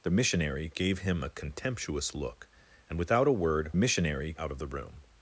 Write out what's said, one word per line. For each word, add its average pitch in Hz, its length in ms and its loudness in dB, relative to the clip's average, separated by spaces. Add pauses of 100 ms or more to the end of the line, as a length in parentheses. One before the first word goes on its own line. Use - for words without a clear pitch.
The 85 80 0
missionary 80 600 2
gave 92 260 0
him 87 240 0
a 65 60 -4
contemptuous 76 840 -6
look 71 340 -6 (400)
and 82 80 -4
without 117 300 4
a 147 40 6
word 80 440 2
missionary 80 600 2
out 78 160 -6
of 69 60 -8
the 69 80 -6
room. 65 360 -10 (200)